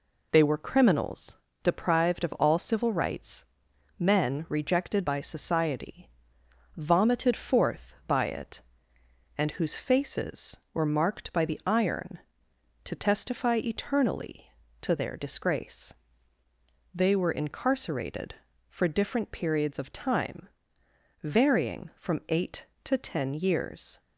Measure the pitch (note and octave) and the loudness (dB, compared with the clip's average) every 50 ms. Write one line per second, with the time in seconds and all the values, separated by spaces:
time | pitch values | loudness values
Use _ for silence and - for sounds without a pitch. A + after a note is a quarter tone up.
0 | _ _ _ _ _ _ - D#3 D3+ C#3+ D3+ D3+ - - - C4+ C4 A3 E3 C3 | _ _ _ _ _ _ 6 6 6 6 2 -2 -4 0 4 6 6 6 6 4
1 | D#2+ - - - - - - _ _ _ _ _ _ F3+ E3+ - - - E3 E3 | 0 -4 -6 -10 -10 -12 -12 _ _ _ _ _ _ 0 0 0 0 2 2 4
2 | E3 F3 F3 - - D#3 - - D3+ D3+ D#3 E3+ - - A3+ G#3 A#3+ A#3 G#3 F3 | 2 2 0 0 -4 -6 0 2 2 4 4 2 0 -2 -2 0 0 0 0 0
3 | C3+ D#2+ - - - - - - - _ _ _ _ _ _ _ _ _ _ - | -2 -2 -4 -6 -10 -12 -14 -14 -14 _ _ _ _ _ _ _ _ _ _ 0
4 | E3+ F#3 G#3 G3 D3 B2 C3+ C#3+ D#3+ - D3 D3+ D3 - F3+ F3 F3+ - - G3+ | 2 4 4 4 4 2 -2 -4 -4 -2 -2 -2 0 2 0 0 0 0 -2 0
5 | F3 D3 C#3+ C#3+ C#3+ - - D3+ - - F3+ E3 E3 D#3 C#3 - - - - - | 0 0 -2 -2 -4 -8 -10 -10 -4 0 0 0 2 0 -2 -4 -8 -14 -14 -18
6 | - - - _ _ _ _ _ _ _ - _ _ _ - E3 D3+ D3 F3 F3+ | -20 -20 -20 _ _ _ _ _ _ _ -20 _ _ _ -12 -10 2 4 4 6
7 | G#3+ A#3 B3 A#3 - B3+ A#3+ - - - - A#3 D#3+ A#2+ - - - - - - | 6 4 2 4 2 2 2 2 -2 2 4 4 4 2 0 -4 -14 -20 -20 -20
8 | _ - D3 C3+ A#2 - - - - _ - - _ _ _ _ _ _ _ _ | _ 0 0 0 2 0 -4 -6 -10 _ -16 -20 _ _ _ _ _ _ _ _
9 | _ _ _ _ _ _ _ - D3+ D3 - - E3 D3+ - - - - B3+ C4+ | _ _ _ _ _ _ _ -2 -2 -2 0 -2 -4 -4 -4 -10 0 2 2 2
10 | C#4 - - - C#3+ - - - - - - _ _ _ _ D#3+ D#3+ D3+ D3+ D3+ | 2 -2 -6 -6 -6 -6 -8 -10 -12 -12 -14 _ _ _ _ -2 0 0 2 2
11 | D#3+ F#3+ - - - - - F3 D#3+ D#3 D#3 - _ F3+ G#3 A#3 A3 D3+ E2 - | 2 0 -2 -4 -16 -4 -2 -2 -2 -2 -4 -4 _ 0 2 2 2 0 -2 -4
12 | - - - - - _ _ _ _ _ _ _ _ _ _ _ _ - E3 - | -6 -10 -14 -16 -16 _ _ _ _ _ _ _ _ _ _ _ _ -10 -8 -2
13 | - G#3 G#3 - - - A#3+ - - A#3+ A#3 A#3 - A#3 A3+ - - - C#4 C#4+ | 0 0 0 0 -2 -6 -6 -2 0 0 0 2 0 -2 -4 -6 -6 0 2 2
14 | C4+ G3 - - - - - - - _ _ _ _ _ _ _ - - E3+ D3 | 2 2 0 -2 -6 -10 -12 -20 -20 _ _ _ _ _ _ _ 0 0 0 0
15 | B2+ - - - - C3+ - - - F#3 D#3 - - - - - - - - _ | 0 -4 -4 -6 -8 -6 -6 -2 0 0 0 0 -4 -8 -12 -14 -14 -16 -18 _
16 | _ _ _ _ _ _ _ _ _ _ _ _ _ _ _ _ _ _ - F3 | _ _ _ _ _ _ _ _ _ _ _ _ _ _ _ _ _ _ -2 0
17 | F#3 F#3+ G3+ G3 F3+ E3+ - - D3+ D3+ - - - B3+ C4+ C4 - - D3+ B2 | 2 4 4 4 2 0 0 0 -2 -4 -4 -2 0 0 0 2 0 -4 -2 -4
18 | F#2+ D2+ - - - - - - _ _ _ _ _ _ - - F#3 E3+ D3+ - | -4 -6 -6 -8 -8 -8 -10 -20 _ _ _ _ _ _ -2 0 0 2 2 0
19 | G3+ - - A#3 G#3 - - - F3+ D#3+ D#3 D3+ D3 D3+ - - C#3 - - - | 0 0 -2 -4 -4 -4 -6 -4 -2 0 0 0 0 0 -2 -6 -8 -8 -10 -6
20 | - C4 B3 E3+ A2 - - - - - _ _ _ _ _ _ _ _ _ _ | -2 0 0 0 0 -4 -8 -14 -18 -20 _ _ _ _ _ _ _ _ _ _
21 | _ _ _ _ - D3+ C#3+ A3+ C4 D4 C4 F#3 C3 G#2+ F2 - - D#3 _ _ | _ _ _ _ -8 0 2 4 4 6 4 2 2 0 -4 -8 -12 -16 _ _
22 | - - D#3+ - - - D#3+ E3 F3+ - - - - _ _ _ _ - C4+ C4 | -4 -2 -2 -2 0 0 0 0 0 -4 -8 -12 -12 _ _ _ _ -2 -2 -2
23 | - - - D#3+ C3 C3+ C#3 D#3 F3 F#3+ F3 C3+ - - - - - - - - | -2 -4 -4 -2 -2 -2 -2 -2 0 0 0 0 -2 -4 -8 -10 -10 -10 -10 -14
24 | _ _ _ | _ _ _